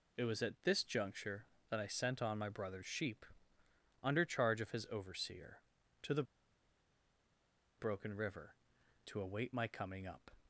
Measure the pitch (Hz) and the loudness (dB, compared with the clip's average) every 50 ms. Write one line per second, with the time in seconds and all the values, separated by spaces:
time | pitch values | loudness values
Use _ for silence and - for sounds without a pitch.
0 | _ _ _ - 123 117 110 - 120 104 110 _ - 180 196 - - - - 120 | _ _ _ 0 2 2 2 2 2 0 -2 _ 2 4 4 4 2 0 2 0
1 | 101 98 - - - 107 98 104 113 - - - _ _ 113 110 101 95 - - | 0 0 -4 -6 -4 -4 -4 -6 -8 -14 -20 -20 _ _ 0 0 0 -2 0 0
2 | 131 127 131 - 123 110 107 107 104 104 107 - 98 95 95 95 95 - - - | 2 0 2 2 0 0 2 2 0 -2 -2 -2 -4 -4 -4 -6 -6 -4 -2 0
3 | 170 123 107 - - - - - - - - - - - _ _ _ _ _ _ | 0 0 -2 -4 -12 -20 -20 -20 -20 -20 -20 -20 -20 -20 _ _ _ _ _ _
4 | - 135 143 165 175 - - - 123 113 110 110 110 - - 117 101 - 117 104 | 2 4 6 6 4 4 4 6 6 6 6 4 2 -2 -2 -4 -2 -2 -4 -4
5 | 95 92 - - - - 95 87 - - - - _ _ _ _ _ _ _ _ | -4 -6 -6 -6 -6 -6 -6 -10 -12 -14 -16 -18 _ _ _ _ _ _ _ _
6 | - - 143 147 131 - _ _ _ _ _ _ _ _ _ _ _ _ _ _ | -2 0 0 0 0 -2 _ _ _ _ _ _ _ _ _ _ _ _ _ _
7 | _ _ _ _ _ _ _ _ _ _ _ _ _ _ _ - 113 110 104 98 | _ _ _ _ _ _ _ _ _ _ _ _ _ _ _ -2 0 0 0 0
8 | - 110 101 101 110 101 90 85 76 - - _ _ _ _ _ - - _ _ | -2 -6 -2 -2 -2 -2 -2 -6 -12 -12 -18 _ _ _ _ _ -20 -20 _ _
9 | _ - - 107 95 92 98 107 123 - - 123 117 110 - - 104 95 95 95 | _ -6 -4 -2 -2 0 0 -2 -2 0 0 -2 -2 -2 -2 -4 -4 -4 -4 -6
10 | 95 92 85 - - - - - _ | -6 -8 -8 -10 -16 -20 -20 -20 _